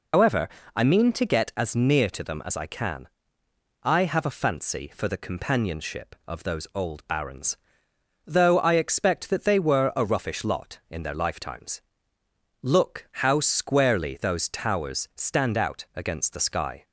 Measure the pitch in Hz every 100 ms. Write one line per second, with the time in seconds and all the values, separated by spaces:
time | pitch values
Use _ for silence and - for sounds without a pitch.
0 | _ 170 226 90 76 - - - 123 190
1 | 240 - 233 113 113 - 117 117 127 147
2 | 101 - 82 78 - 82 78 - 107 71
3 | 64 _ _ _ _ _ _ _ 127 165
4 | 180 160 147 - 123 78 - 69 71 -
5 | 101 90 - 90 - 131 104 78 - -
6 | - - - 82 95 80 - 101 87 76
7 | - 78 71 67 73 - _ _ _ _
8 | _ _ - 165 175 175 170 170 160 -
9 | 196 170 - 185 - 202 156 139 131 -
10 | 104 104 - - 107 87 - - _ 85
11 | 76 76 85 - - 60 - - _ _
12 | _ _ _ _ _ _ 127 175 - -
13 | - - 131 147 - - - 139 135 104
14 | 76 67 101 87 - - 113 95 71 65
15 | - - - 147 131 107 85 - - -
16 | 87 80 - - - 90 71 62 _